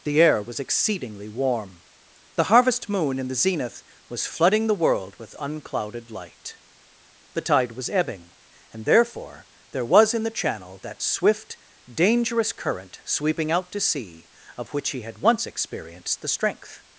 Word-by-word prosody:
The 150 +1 +3
air 165 -10 +6
was 120 +5 -8
exceedingly 125 - -1
warm. 110 -7 -3 0.5
The - - +2
harvest 245 +1 +5
moon 155 -10 -1
in 130 - -4
the 130 - -5
zenith 130 -3 0 0.3
was - - -2
flooding 205 +7 +3
the 210 -5 0
world 95 - +1
with 115 - -14
unclouded 120 -6 -6
light. 95 -6 -12 0.8
The - - -1
tide 125 -2 +2
was 125 +1 -5
ebbing, 100 - -2 0.4
and 110 -1 -11
therefore 235 +1 +2 0.2
there 130 -3 -3
was 220 - +7
in 230 -1 -1
the 225 0 -4
channel 95 -2 -4
that - - -10
swift, - - +1 0.3
dangerous 230 - +2
current 90 -1 -6
sweeping 155 +1 0
out 180 +1 0
to 205 - -3
sea 105 - -2 0.3
of - - -10
which 145 - -1
he 130 - -6
had 115 +1 -11
once 230 +1 +3
experienced 85 +2 -4
the - - -4
strength. - - -2
135 Hz, 160 wpm, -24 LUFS, -, 0.8 s, was